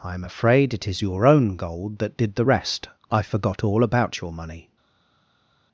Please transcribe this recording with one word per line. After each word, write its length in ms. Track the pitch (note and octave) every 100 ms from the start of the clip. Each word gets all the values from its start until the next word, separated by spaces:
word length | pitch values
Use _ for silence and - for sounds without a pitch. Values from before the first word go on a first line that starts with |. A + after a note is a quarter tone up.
I 120 | F#2
am 80 | F2+
afraid 520 | F2+ - A#2 C3 C#3
it 140 | A2 -
is 140 | F#2
your 240 | G2+ F#2 B2
own 320 | D3+ A2 F2
gold 420 | F2 E2 G2+ G#2
that 160 | A2 -
did 200 | A2+ G2+
the 100 |
rest. 440 | A#2+ A2 - - - _ _
I 120 | A2+
forgot 420 | - G#2+ G2 F#2+
all 180 | G#2+ G#2+
about 380 | A#2 A#2+ A2+ -
your 120 | F2
money." 380 | E2 E2 E2 _ _ _ _ _ _ _ _ _ _ _